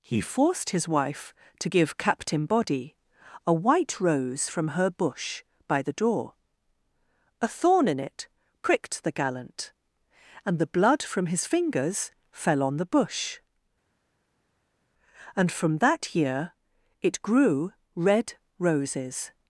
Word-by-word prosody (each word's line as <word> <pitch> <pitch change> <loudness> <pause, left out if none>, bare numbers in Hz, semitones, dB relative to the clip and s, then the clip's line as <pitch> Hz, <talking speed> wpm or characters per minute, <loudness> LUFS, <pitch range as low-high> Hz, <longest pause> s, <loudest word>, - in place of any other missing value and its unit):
He - - -2
forced 310 +8 +1
his 180 -5 0
wife 145 -2 -1 0.3
to 185 - -2
give 165 -4 +2
Captain 150 -2 0
Body 150 - -1 0.5
a 170 - +5
white 270 - +2
rose 140 -6 +1
from 160 -3 -2
her 185 +5 +1
bush - - -4 0.2
by 140 -3 +2
the 145 +1 -5
door, 225 +7 -1 1.1
a - - +2
thorn 360 +2 +4
in - - 0
it 460 +1 -9 0.3
pricked 470 -1 0
the - - -1
gallant, 130 -5 -5 0.7
and 185 -4 0
the 165 -2 +1
blood 220 - +4
from 185 -3 -2
his 175 -1 0
fingers 275 - 0 0.2
fell 150 -6 +1
on 135 +2 -1
the 180 - -2
bush, 300 - 0 1.9
and 190 -4 +3
from 160 -2 0
that 325 - +2
year 155 +1 -1 0.5
it 370 - 0
grew 205 - +3 0.2
red 200 +6 +3 0.2
roses. 140 -7 -1
175 Hz, 130 wpm, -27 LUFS, 150-230 Hz, 1.9 s, a